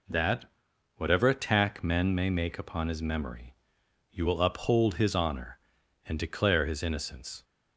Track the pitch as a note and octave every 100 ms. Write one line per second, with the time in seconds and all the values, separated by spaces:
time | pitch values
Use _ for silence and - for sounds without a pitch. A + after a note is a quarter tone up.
0 | - F2 E2 A#2+ - _ _ _ _ _
1 | E2 F2+ B2+ C3+ - G#2 G2+ - E2+ F2
2 | F#2 F2+ F#2 F2+ E2+ - - E2 E2 D#2+
3 | D#2+ D#2+ C#2 A#1+ B1 _ _ _ _ _
4 | _ E2 E2+ E2+ F2+ - - A#2 A2+ F2
5 | G#2+ F#2 E2 C2+ B1 - _ _ _ _
6 | - D#2+ D#2+ - G#2 E2+ D2 D#2 E2+ D2+
7 | - C2 - - _ _ _